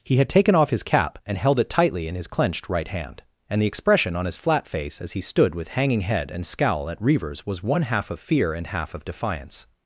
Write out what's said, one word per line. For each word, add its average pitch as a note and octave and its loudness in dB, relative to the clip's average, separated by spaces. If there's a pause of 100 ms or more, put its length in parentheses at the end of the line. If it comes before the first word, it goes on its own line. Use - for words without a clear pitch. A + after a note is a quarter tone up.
He C3 2
had C3+ 4
taken G3 6
off D#3 4
his A2 0
cap F#2+ 0
and G2+ -4
held B2 4
it A#2 0
tightly A2+ 2
in E2+ -4
his F2+ -6
clenched - -2
right E2+ -2
hand, D#2 -8 (280)
and G#2 0
the G#2+ 4
expression C3+ 2
on F2+ -2
his F2 -2
flat - 0
face D2 -6
as G#2+ -6
he G2 -4
stood G2+ 2
with E2 -8
hanging C3 0
head F2 -2
and F2 -6
scowl E2 -2
at E2 -10
Reivers G#2 0
was F#2 -6
one C#3 0
half A2+ -2
of E2 -8
fear G#2 0
and E2 -6
half D#2+ -6
of D#2+ -12
defiance. E2+ -8 (180)